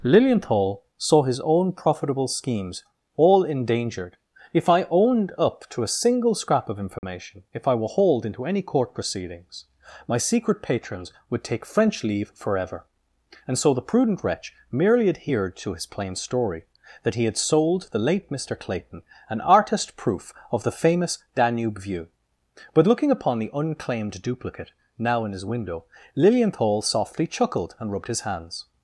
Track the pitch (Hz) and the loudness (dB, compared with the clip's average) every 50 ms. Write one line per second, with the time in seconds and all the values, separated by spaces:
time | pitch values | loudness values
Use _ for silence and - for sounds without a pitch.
0 | - 123 147 220 262 269 247 208 - - 120 101 98 95 101 - _ _ _ _ | 4 8 6 6 8 6 2 0 2 0 0 0 2 -2 -4 -8 _ _ _ _
1 | - - 160 151 135 131 120 131 - 156 160 175 185 185 180 - - 160 147 - | 2 4 4 4 4 2 -2 -2 0 2 2 2 2 0 -2 0 0 0 0 0
2 | - 139 135 135 135 127 - - - 139 120 104 95 90 87 - _ _ _ _ | -2 -4 -2 -2 -2 -4 -4 -6 -4 -4 -4 -4 -4 -6 -10 -14 _ _ _ _
3 | _ _ _ - 151 180 196 190 180 151 151 131 120 110 117 117 120 117 - - | _ _ _ 4 6 8 8 6 4 2 -2 -2 0 0 0 0 0 -4 -6 -8
4 | 90 90 - _ _ _ _ _ - - - 165 - - 170 180 - - 165 180 | -10 -12 -14 _ _ _ _ _ -20 0 0 2 4 4 4 4 2 2 2 4
5 | 214 247 254 226 202 180 - - 165 127 - - - _ - - 113 - - - | 4 4 4 2 0 -2 -2 0 0 0 0 -4 -20 _ -6 -6 -4 -4 -4 0
6 | - 240 247 247 233 240 214 - - - 156 127 - - 101 101 101 92 - - | 2 2 2 4 2 0 0 0 0 0 0 0 0 -4 -8 -6 -8 -8 -8 -10
7 | - 95 90 90 - - _ 98 _ _ _ 117 - 139 127 113 110 110 - - | -10 -10 -10 -12 -14 -18 _ -20 _ _ _ -2 0 0 2 2 0 -2 2 2
8 | 202 185 147 117 101 107 95 - 127 156 196 202 190 - - 139 123 - _ - | 4 4 4 2 0 -6 -8 -8 -6 -4 -4 -4 -4 0 0 0 0 0 _ -8
9 | 101 - - 98 90 85 87 85 87 _ - - - _ _ _ _ - - - | -8 -6 -6 -8 -8 -10 -12 -16 -18 _ -20 -20 -20 _ _ _ _ -20 -20 -18
10 | - - 120 120 - - 226 240 - - 196 - - - 135 113 - - 95 90 | -4 -2 -2 0 0 0 0 0 0 0 -2 -2 -2 -4 -4 -4 -4 -8 -12 -12
11 | 90 - _ _ _ _ 120 117 - - 120 113 - - - 208 220 214 - - | -12 -16 _ _ _ _ -6 -6 -4 -6 -8 -8 -8 -2 0 2 2 2 0 -2
12 | - 110 104 101 104 - _ - - - 101 95 92 90 - - _ _ _ _ | -4 -2 -2 -2 -4 -6 _ -10 -6 -4 -2 -2 -4 -6 -10 -16 _ _ _ _
13 | _ _ _ _ _ _ - - _ - 131 - - 156 131 123 - - - 240 | _ _ _ _ _ _ -20 -16 _ -6 -6 0 2 2 2 2 -2 0 2 2
14 | 262 226 190 - - 95 82 - - - _ _ _ _ - 127 170 208 233 247 | 4 2 0 -2 -2 -4 -4 -4 -8 -18 _ _ _ _ -2 0 2 4 4 4
15 | 226 185 165 - - 151 135 107 95 92 - - - 107 92 85 - _ - - | 4 2 0 -2 -4 -2 -2 0 -2 -4 -6 -8 -8 -8 -8 -8 -10 _ -8 -8
16 | 101 95 92 - - - - 127 120 101 85 82 _ _ _ _ _ - - - | -8 -8 -8 -10 -8 -4 -2 -2 0 -2 -4 -6 _ _ _ _ _ -20 -20 -4
17 | _ 120 113 120 117 110 101 - - - 156 156 156 165 180 190 - - - 104 | _ -4 0 0 0 0 0 -2 -2 2 2 2 2 2 0 -2 -4 -4 -4 -2
18 | 107 139 185 208 - _ 143 135 - - 113 - - - 95 87 - _ - 82 | 0 0 0 -2 -4 _ -10 -8 -6 -8 -8 -8 -6 -6 -6 -6 -6 _ -18 -18
19 | _ _ - - - - 110 110 - 165 185 214 208 - 220 196 - - _ - | _ _ -20 -20 -10 -8 -8 -4 4 6 6 6 6 2 -4 -4 -4 -8 _ -4
20 | - 123 95 - - - - - - - - 113 - 120 - - - 165 170 175 | -2 -2 -2 -2 -6 -16 -20 -20 -6 -4 -4 -2 -2 -4 -4 2 2 2 2 2
21 | 175 165 - - _ _ _ 127 120 120 120 117 117 113 104 98 92 101 95 85 | -2 -4 -6 -10 _ _ _ 0 2 2 2 0 -2 -2 -4 -6 -8 -6 -6 -6
22 | 82 _ _ _ _ _ _ _ _ _ _ - - - _ 156 160 202 240 - | -8 _ _ _ _ _ _ _ _ _ _ -20 -20 2 _ 4 6 6 4 2
23 | 302 294 262 - - 147 123 113 110 107 - 143 151 160 151 - - - 123 113 | 2 0 0 2 0 -2 0 0 -2 -4 -4 -4 -4 -4 -4 -6 -4 -4 -4 -4
24 | 107 104 98 90 - 123 123 - - 90 - - - - _ _ _ _ _ - | -4 -6 -8 -6 -6 -6 -6 -6 -8 -10 -10 -10 -14 -14 _ _ _ _ _ -4
25 | 113 117 120 117 110 104 98 92 98 95 117 120 107 87 85 82 _ _ _ - | -2 0 0 0 -2 -4 -6 -8 -6 -6 -6 -4 -4 -6 -8 -8 _ _ _ -20
26 | - - _ 135 151 202 247 247 233 202 - - 117 107 104 107 - - - 113 | -20 -8 _ 4 4 6 6 4 2 0 0 0 0 2 2 0 -2 -2 -2 -2
27 | 101 - - - 160 - - - - - - 107 87 - - _ 117 104 101 95 | -2 -2 -4 -4 -4 -4 -2 -2 -2 -2 -2 -4 -6 -6 -10 _ -8 -6 -6 -6
28 | - - 117 - - 107 95 82 85 85 - - - _ _ _ | -6 -6 -8 -6 -4 -6 -8 -8 -8 -12 -16 -16 -16 _ _ _